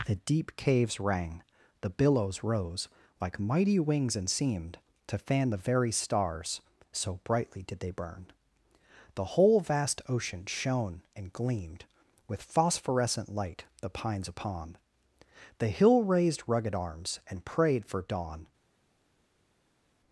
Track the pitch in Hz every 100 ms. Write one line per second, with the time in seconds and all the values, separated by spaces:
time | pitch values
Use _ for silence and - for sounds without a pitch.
0 | - 101 - 156 - - - 127 117 -
1 | 101 92 82 82 - _ _ _ 101 -
2 | 139 135 98 92 110 113 87 90 - _
3 | _ _ 92 - 101 151 202 196 151 147
4 | 127 107 92 - 139 98 82 - _ _
5 | - 104 - 135 131 101 123 127 120 -
6 | - 107 92 80 - - _ _ _ -
7 | - 90 - 117 113 98 92 92 92 90
8 | 85 87 92 _ _ _ _ _ _ -
9 | - - 95 - 196 220 165 147 139 -
10 | - 123 - 87 92 - 135 127 104 85
11 | _ - 92 - 123 117 85 78 - _
12 | _ _ - 104 - - 170 - - 127
13 | 117 - 104 104 92 - - _ 98 -
14 | 113 101 92 - 107 87 80 87 _ _
15 | _ _ - - - _ 113 98 202 247
16 | 202 180 175 151 - 117 110 92 87 80
17 | 92 - - 92 - - 160 127 - 95
18 | 87 98 82 78 80 _ _ _ _ _
19 | _ _ _ _ _ _ _ _ _ _
20 | _